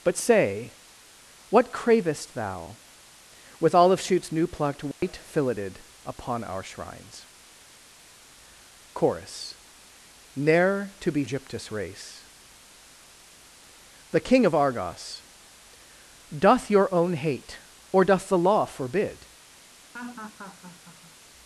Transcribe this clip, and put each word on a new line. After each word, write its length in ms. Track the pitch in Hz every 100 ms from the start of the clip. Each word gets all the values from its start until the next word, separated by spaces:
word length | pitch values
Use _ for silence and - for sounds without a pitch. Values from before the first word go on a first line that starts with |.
But 140 | 175 180
say, 580 | - 220 123 98 123 - - - - - - - -
what 240 | 208 247
cravest 600 | - 240 226 170 143 -
thou, 440 | 127 104 92 82 104 - - - - - - - -
with 160 | 165
olive 260 | 180 180 190
shoots 300 | - 180 -
New 160 | 156 170
plucked, 360 | - 147 139
white 340 | 147 - 185 -
filleted, 640 | - 160 131 104 98 98 - -
upon 380 | - - - 117
our 200 | 95 95
shrines? 640 | 92 - 85 85 92 - - - - - - - - - - - - - - - - - -
Chorus. 640 | - 151 85 95 - - - - - - - - - -
Ne'er 600 | 135 147 165 185 196 196 -
to 100 | 180
be 120 | 147
gyptus' 480 | 120 131 - 113 -
race. 560 | 107 87 92 - - - - - - - - - - - - - - - - - - - - -
The 80 | 165
King 260 | - 262 202
of 80 |
Argos. 680 | 151 143 120 90 - - - - - - - - - - - - - - 147
Doth 340 | 190 240 -
your 220 | 202 196
own 200 | 180 175
hate, 460 | 160 156 120 - - - - -
or 120 | 190
doth 240 | 185 185 -
the 100 | 185
law 280 | 180 208 123
forbid 640 | - 127 175 135 - - - - - - - - 240 240 233 214 - 196 180 180 175 175 - 170 - - -